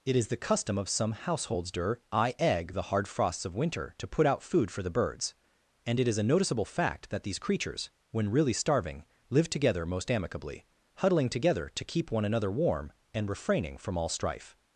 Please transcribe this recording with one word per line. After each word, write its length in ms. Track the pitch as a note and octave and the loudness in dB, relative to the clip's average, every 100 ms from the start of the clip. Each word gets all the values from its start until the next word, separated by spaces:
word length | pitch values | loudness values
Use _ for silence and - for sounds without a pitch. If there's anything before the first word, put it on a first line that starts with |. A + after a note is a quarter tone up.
It 120 | - | 2
is 140 | B2+ G#2+ | 2 2
the 80 | A#2+ | -4
custom 420 | - A3 - G2 | 0 0 2 -2
of 100 | G2 | -2
some 220 | - A2 | 0 0
households 600 | A2 - E3 - F2+ F2 | -2 -4 -4 -2 -4 -2
dur 300 | F2+ F2 A#2+ _ | -2 -2 -2 _
I 220 | A2 A#2+ - | 2 2 2
egg 340 | D#3+ F2+ E2+ | 2 2 -2
the 120 | F2+ | -6
hard 240 | - G2+ G2+ | 0 0 0
frosts 360 | - G2 - | 0 0 0
of 100 | F#2+ | -6
winter 420 | F2+ E3 - C2 - | -2 -2 -2 -8 -8
to 100 | - | -6
put 180 | - D3 | 2 2
out 160 | C3 | 2
food 300 | - F3 G#2 | 2 2 2
for 100 | - | -2
the 80 | F2+ | -2
birds; 440 | E2+ F2+ B1 - _ _ _ _ _ - | 0 0 -2 -8 _ _ _ _ _ -2
and 140 | A#2+ | 2
it 80 | A#2+ | 2
is 100 | G#2+ | 2
a 60 | |
noticeable 420 | G#2+ E3+ G3 A#2 G2 | 4 4 4 0 -2
fact 440 | - E3 - - | 0 -2 -2 -8
that 140 | G2 | -6
these 160 | G#2 F2+ | -4 -4
creatures 500 | - G3+ - - - _ _ | -2 0 -2 -6 -10 _ _
when 180 | A2+ G#2 | -2 2
really 240 | B2 D3 | 2 2
starving 520 | G#2 - C#3 E2 D2 - _ _ | 2 2 0 0 -10 -16 _ _
live 180 | B2+ E3+ | 2 2
together 380 | D3 C3+ F2+ E2 | 2 2 2 -2
most 240 | F#2 - | -4 0
amicably, 560 | A#2 E2+ D#2 C#2+ - _ _ _ - | -2 -2 -6 -10 -12 _ _ _ 0
huddling 320 | F#3+ E3+ B2+ | 2 4 2
together 420 | B2+ D#3 A#2 C#2 | 2 2 2 -4
to 100 | - | -8
keep 260 | - E3 E3 | -4 -4 0
one 140 | A2+ | 0
another 260 | G#2 A#2 G2+ | 2 2 0
warm 420 | G#2+ E3 D#2 D2+ _ _ | 0 0 0 -6 _ _
and 140 | G#2+ G#2 | -4 -2
refraining 480 | G2+ - F#3+ D#2 C2+ | -4 0 0 0 -6
from 200 | - F2 | -4 -2
all 120 | E2 | -2
strife. 480 | - F2+ B1+ - _ _ | -2 -4 -4 -12 _ _